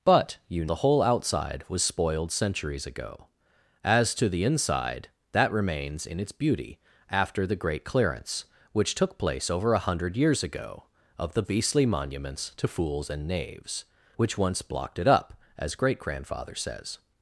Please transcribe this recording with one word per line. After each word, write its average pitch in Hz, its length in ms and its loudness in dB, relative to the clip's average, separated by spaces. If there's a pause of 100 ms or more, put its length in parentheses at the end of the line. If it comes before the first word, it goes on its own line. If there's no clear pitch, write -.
But - 340 6 (100)
you 85 180 -2
the 80 120 0
whole 139 260 4
outside 76 640 0
was 92 140 -2
spoiled 82 480 0
centuries 78 560 -2
ago: 60 420 -12 (540)
as 110 340 4
to 110 120 2
the 90 160 0
inside, 65 640 -2 (240)
that 113 180 2
remains 80 540 -2
in 85 160 -6
its 104 100 -6
beauty - 480 -2 (300)
after 98 380 0
the 98 100 0
great 78 260 -2
clearance, - 640 -2 (280)
which 104 220 2
took - 220 0
place 73 320 -2
over 98 240 2
a 98 120 2
hundred 87 300 0
years 139 280 2
ago, 57 460 -10 (280)
of 85 160 -4
the 110 100 0
beastly 113 440 2
monuments 69 680 -4
to - 120 -2
fools 73 400 -2
and 76 180 -4
knaves, - 600 -6 (300)
which 113 200 0
once 95 240 2
blocked - 380 -6
it 90 80 0
up, - 340 4 (160)
as 73 180 -6
great 131 240 0
grandfather 69 560 -8
says." - 440 -10 (220)